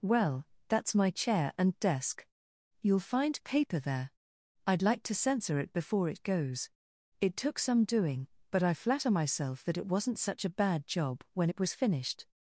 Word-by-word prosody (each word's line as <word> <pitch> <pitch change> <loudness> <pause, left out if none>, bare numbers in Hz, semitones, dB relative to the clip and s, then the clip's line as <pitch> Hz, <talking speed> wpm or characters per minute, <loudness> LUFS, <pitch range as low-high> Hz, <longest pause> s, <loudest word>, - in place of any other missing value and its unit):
"Well, 195 - +2 0.2
that's 220 0 +1
my 195 -2 +5
chair 190 - +1
and 185 -1 +3
desk. 155 -10 0 0.5
You'll 195 -3 +2
find 280 +4 0
paper 285 - +1
there. 135 -2 -3 0.6
I'd 190 -2 +3
like 220 +3 +3
to 215 - -2
censor 220 - +1
it 140 - -5
before 175 +1 0
it - - -9
goes." 145 -10 -2 0.5
It 190 -2 +1
took 290 +3 -2
some 240 -3 +4
doing, 155 - 0 0.2
but 190 -1 +2
I 175 -1 +4
flatter 255 - +1
myself 145 -7 0
that 170 0 -1
it - - -4
wasn't 205 +6 0
such 200 0 -2
a 180 -2 -2
bad 185 -8 +1
job 135 -8 -2
when 175 -3 +1
it 175 +3 -1
was 190 -2 +1
finished. 180 - -1
190 Hz, 180 wpm, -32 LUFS, 155-220 Hz, 0.6 s, my